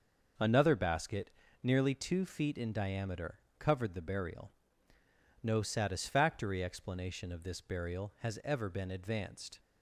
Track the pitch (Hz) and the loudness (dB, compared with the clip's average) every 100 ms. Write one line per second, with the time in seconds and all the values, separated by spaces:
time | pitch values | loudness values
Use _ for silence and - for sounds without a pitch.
0 | _ _ _ - 110 120 151 117 92 82 | _ _ _ 0 6 8 8 4 2 0
1 | - 101 - _ - _ 123 131 135 135 | -2 -6 -6 _ -20 _ 4 4 4 0
2 | - 180 180 - 147 - 117 107 98 95 | 0 0 0 -2 -2 -2 -2 0 0 -2
3 | 98 87 80 - _ _ - 143 113 90 | -2 -4 -6 -8 _ _ 2 2 0 -4
4 | 80 95 85 - - _ _ _ _ _ | -4 -2 -4 -8 -16 _ _ _ _ _
5 | _ _ _ _ 113 110 104 - 101 90 | _ _ _ _ 0 2 2 0 0 -2
6 | - 139 156 - 104 92 90 - - 92 | 0 4 2 2 -2 0 -2 -4 -8 -4
7 | 92 - 90 85 92 85 - 92 87 90 | -4 -6 -8 -6 -6 -8 -6 -4 -2 -4
8 | 101 _ 117 104 - 143 104 98 92 92 | -6 _ -6 -4 -4 -2 -2 -2 -4 -4
9 | 92 110 87 - - - _ _ | -2 -2 -4 -10 -14 -16 _ _